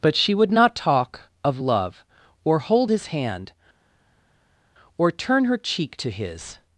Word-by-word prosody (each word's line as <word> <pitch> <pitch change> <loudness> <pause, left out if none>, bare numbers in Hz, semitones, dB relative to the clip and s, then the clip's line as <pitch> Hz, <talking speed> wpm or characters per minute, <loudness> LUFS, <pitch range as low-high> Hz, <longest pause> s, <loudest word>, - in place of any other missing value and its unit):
But 155 -1 +3
she 205 - +4
would 215 0 +3
not 235 +1 +6
talk 130 -6 -1
of 140 -2 0
love, 100 -9 -2 0.4
or 160 - +3
hold 230 +8 +2
his 220 -3 -1
hand, 115 - -6 1.4
or 170 0 +2
turn 260 +6 +1
her 250 0 +1
cheek 175 - -4
to 125 - -5
his. 95 -6 -10
160 Hz, 150 wpm, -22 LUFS, -, 1.4 s, not